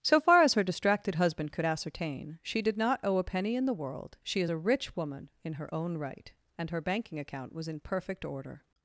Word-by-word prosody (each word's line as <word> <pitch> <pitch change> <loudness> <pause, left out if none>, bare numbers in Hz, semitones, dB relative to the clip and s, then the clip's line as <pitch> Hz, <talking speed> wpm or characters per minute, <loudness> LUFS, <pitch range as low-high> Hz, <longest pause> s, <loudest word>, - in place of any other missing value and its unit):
So 310 - +8
far 345 +3 +9
as 295 -6 +7
her 210 - +5
distracted 200 +1 +1
husband 160 -3 +1
could 165 - -3
ascertain, 160 -1 -4
she 225 - -2
did 220 0 +2
not 230 +4 +2
owe 195 -2 +2
a - - +2
penny 195 +5 -2
in 255 +1 +1
the 260 - +2
world. 140 - -8
She 195 - 0
is 170 -1 0
a 165 - -1
rich 240 - 0
woman 145 -5 -6
in 160 -1 -6
her 150 +1 -9
own 170 +1 -3
right, 145 -4 -8 0.3
and 165 -1 -5
her 165 -1 -3
banking 185 -1 -3
account 135 -2 -9
was 160 0 -7
in 155 -2 -7
perfect 190 +2 -5
order. 135 -1 -9
175 Hz, 230 wpm, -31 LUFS, 155-210 Hz, 0.3 s, far